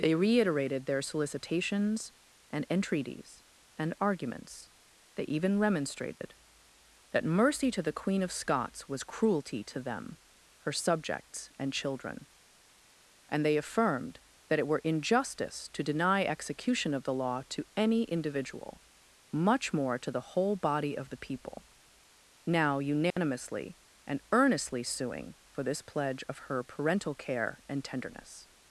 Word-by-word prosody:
They 160 - +6
reiterated 160 - +4
their 135 0 +1
solicitations, 175 - -1 0.4
and 150 -1 -3
entreaties, 165 -8 -2 0.3
and 155 +1 -1
arguments: 200 -2 -2 0.4
they - - -4
even 185 +7 +2
remonstrated, 190 -10 0 0.8
that 165 - +2
mercy 270 +5 +5
to 190 -7 -1
the 155 -2 -1
queen 195 +2 0
of 180 - -2
Scots 145 -4 -1
was 135 -1 -6
cruelty 170 - +1
to 140 - -7
them, 125 -3 -7 0.4
her 150 - -2
subjects 160 +1 -1
and 135 0 -2
children: 135 -1 -4 1.0
and 150 +1 +1
they 150 0 +5
affirmed, 225 +9 +1 0.3
that 155 - +4
it - - +3
were 155 +1 +2
injustice 160 - +1
to - - -3
deny 180 +6 +4
execution 155 - 0
of 135 - -3
the 135 - -1
law 130 0 -1
to - - -5
any 225 +2 +4
individual; 155 - -4 0.5
much 210 - +3
more 130 -7 +1
to - - -5
the 125 0 -5
whole 195 +3 +3
body 150 -5 0
of 135 - -7
the 130 -1 -11
people, 135 -2 -10 0.8
now 155 -4 +4
unanimously 150 -1 -1 0.3
and 140 -1 -3
earnestly 255 - +5
suing 125 0 -4
for 140 - -7
this 135 +3 -2
pledge 135 -3 -3
of 130 +2 -10
her 130 -3 -1
parental 155 +5 0
care 130 -5 -3
and 140 -1 -4
tenderness. 130 -2 -9
150 Hz, 135 wpm, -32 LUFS, 135-185 Hz, 1.0 s, They